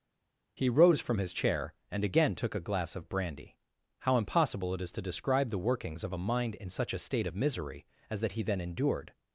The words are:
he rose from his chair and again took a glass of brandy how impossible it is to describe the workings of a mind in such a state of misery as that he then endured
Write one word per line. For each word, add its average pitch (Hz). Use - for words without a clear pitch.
he 127
rose 151
from 113
his 95
chair 76
and 104
again 113
took -
a 87
glass 92
of 87
brandy 87
how 131
impossible 101
it 90
is 90
to 95
describe 131
the 95
workings 95
of 90
a 90
mind 113
in 95
such -
a -
state 110
of 82
misery 80
as 104
that 110
he -
then 95
endured 87